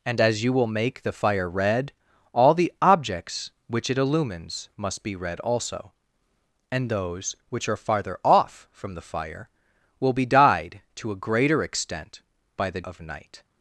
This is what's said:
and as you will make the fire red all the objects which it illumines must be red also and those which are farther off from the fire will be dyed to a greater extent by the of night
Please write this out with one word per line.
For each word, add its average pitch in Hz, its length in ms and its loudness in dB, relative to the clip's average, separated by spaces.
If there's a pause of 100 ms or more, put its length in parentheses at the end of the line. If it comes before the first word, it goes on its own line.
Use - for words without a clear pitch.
and 120 140 -2
as 110 240 4
you 123 80 2
will 127 160 2
make 110 360 -4
the 107 80 -4
fire 98 380 0
red 101 420 0 (420)
all 131 200 8
the 170 280 2
objects 143 720 2 (160)
which 113 240 -4
it 127 80 0
illumines 135 800 -4
must 101 260 -6
be 104 120 -6
red 87 260 -6
also - 500 -4 (800)
and 127 180 -2
those 95 460 -4 (140)
which 120 180 -6
are 107 100 -2
farther 98 460 -2
off - 480 2
from 95 240 -12
the 82 60 -10
fire 82 480 -10 (500)
will 131 140 2
be 127 120 0
dyed 113 560 4 (140)
to 110 160 -8
a 98 60 -6
greater 120 460 0
extent - 580 -8 (340)
by 98 160 -2
the 90 100 -6
of 90 200 -12
night 78 440 -16 (160)